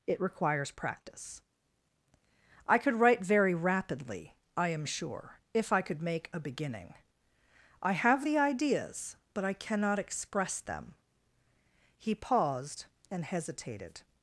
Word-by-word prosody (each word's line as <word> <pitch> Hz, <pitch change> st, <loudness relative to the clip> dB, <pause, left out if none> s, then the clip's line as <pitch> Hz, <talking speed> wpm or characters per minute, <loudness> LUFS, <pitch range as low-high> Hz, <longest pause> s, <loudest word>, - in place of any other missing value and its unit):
It -, -, 0 dB
requires 150 Hz, -7 st, 0 dB
practice. -, -, -9 dB, 1.3 s
I 220 Hz, -, +8 dB
could 235 Hz, +2 st, +2 dB
write 235 Hz, -2 st, +7 dB
very 200 Hz, -1 st, +5 dB
rapidly, 165 Hz, -, -2 dB, 0.2 s
I 175 Hz, 0 st, +2 dB
am 155 Hz, -2 st, -3 dB
sure, 160 Hz, +4 st, -6 dB
if 225 Hz, -1 st, +1 dB
I 195 Hz, -2 st, +6 dB
could 185 Hz, -4 st, -6 dB
make 165 Hz, -1 st, -3 dB
a 170 Hz, -, -6 dB
beginning. 135 Hz, -, -8 dB, 0.9 s
I 185 Hz, +2 st, +2 dB
have 255 Hz, +8 st, +5 dB
the 305 Hz, 0 st, +2 dB
ideas 285 Hz, 0 st, +1 dB, 0.2 s
but 200 Hz, -2 st, -2 dB
I 195 Hz, -, +1 dB
cannot 205 Hz, 0 st, 0 dB
express 190 Hz, +1 st, -2 dB
them." -, -, -9 dB, 1.0 s
He 220 Hz, -, -3 dB
paused 145 Hz, -, 0 dB, 0.2 s
and 180 Hz, -4 st, -5 dB
hesitated. 160 Hz, -, -7 dB
185 Hz, 125 wpm, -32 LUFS, 155-215 Hz, 1.3 s, I